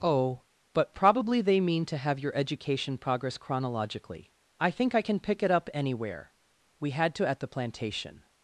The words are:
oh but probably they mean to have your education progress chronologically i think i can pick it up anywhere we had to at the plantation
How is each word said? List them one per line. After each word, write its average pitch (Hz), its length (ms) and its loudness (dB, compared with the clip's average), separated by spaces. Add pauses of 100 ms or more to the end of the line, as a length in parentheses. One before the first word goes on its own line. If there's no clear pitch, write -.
oh 131 380 2 (320)
but - 220 0
probably 226 460 4
they 190 180 4
mean 170 260 2
to 160 120 -4
have 139 200 0
your 139 180 -4
education 139 640 -2
progress 127 400 -2
chronologically 113 960 -4 (260)
i 175 120 2
think 247 240 0
i 220 80 4
can 208 180 0
pick 208 240 -2
it 180 80 4
up 175 220 2
anywhere 113 580 -4 (480)
we 147 120 -2
had 160 240 0
to 190 120 2
at 135 140 -2
the 131 60 -6
plantation 110 760 -6 (200)